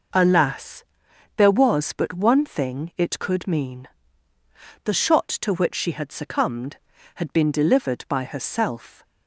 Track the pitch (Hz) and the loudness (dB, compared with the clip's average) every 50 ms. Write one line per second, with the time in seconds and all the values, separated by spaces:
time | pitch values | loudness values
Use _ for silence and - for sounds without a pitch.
0 | _ _ - 185 180 180 180 170 147 131 - - - - - - _ _ _ _ | _ _ 2 4 4 6 6 4 4 2 -2 -10 -14 -18 -20 -20 _ _ _ _
1 | _ _ _ _ _ _ _ - 202 202 190 220 269 247 170 147 147 - - - | _ _ _ _ _ _ _ 4 4 4 6 4 4 4 4 0 -2 -4 -4 -4
2 | 170 - - 175 196 220 262 277 302 - - - 135 127 123 135 156 170 _ - | -6 -4 -2 0 2 4 4 4 2 0 -2 -4 -4 -2 -4 -6 -6 -6 _ -2
3 | 175 - - - - - 180 180 - 196 170 151 139 127 127 127 131 - _ _ | -2 -2 -2 -8 -4 -4 -4 -4 -2 -2 -2 -2 -2 -4 -8 -12 -16 -18 _ _
4 | _ _ _ _ _ _ _ _ _ _ _ _ - - - _ _ 214 190 - | _ _ _ _ _ _ _ _ _ _ _ _ -20 -20 -20 _ _ -2 -2 -2
5 | - - 320 - - - - - - 220 185 170 180 - - - - 175 147 - | 2 4 2 2 2 -2 -10 -6 -4 -4 0 0 0 -2 0 -4 -6 -6 -6 -6
6 | 151 - - - - _ - 285 254 156 117 120 123 143 - _ _ _ _ _ | -10 -10 -8 -12 -10 _ -2 -2 -2 0 -2 -4 -6 -8 -10 _ _ _ _ _
7 | - - _ - 170 147 _ 165 151 151 143 147 147 165 240 269 - - 123 - | -20 -20 _ -8 -8 -2 _ 2 2 2 2 2 2 4 2 2 2 -2 -6 -6
8 | - _ - 131 127 - - 131 - - - - 226 165 120 117 - - _ _ | -4 _ -4 -4 -4 -6 -8 -10 -8 -6 -2 -2 -2 -2 -2 -8 -14 -20 _ _
9 | _ _ _ _ _ | _ _ _ _ _